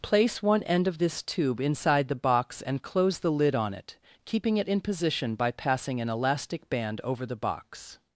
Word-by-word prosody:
Place 215 Hz, +2 st, +3 dB
one 210 Hz, 0 st, +4 dB
end 180 Hz, +2 st, +2 dB
of 180 Hz, -4 st, -1 dB
this 170 Hz, -1 st, 0 dB
tube 130 Hz, -7 st, -1 dB
inside 145 Hz, 0 st, +2 dB
the 145 Hz, -, -2 dB
box 125 Hz, -1 st, +1 dB
and 135 Hz, +1 st, -4 dB
close 185 Hz, -1 st, +1 dB
the 170 Hz, -, +1 dB
lid 145 Hz, -2 st, +3 dB
on 110 Hz, -4 st, -1 dB
it, 95 Hz, -, -14 dB, 0.3 s
keeping 225 Hz, -1 st, 0 dB
it 200 Hz, -, 0 dB
in 200 Hz, 0 st, +1 dB
position 165 Hz, -, -1 dB
by 120 Hz, +1 st, +1 dB
passing 130 Hz, 0 st, -2 dB
an 115 Hz, -, -3 dB
elastic 135 Hz, +7 st, -2 dB
band 110 Hz, -4 st, -3 dB
over 130 Hz, +1 st, -3 dB
the 125 Hz, -, -6 dB
box. 105 Hz, -, -7 dB
140 Hz, 200 wpm, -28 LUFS, 125-180 Hz, 0.3 s, one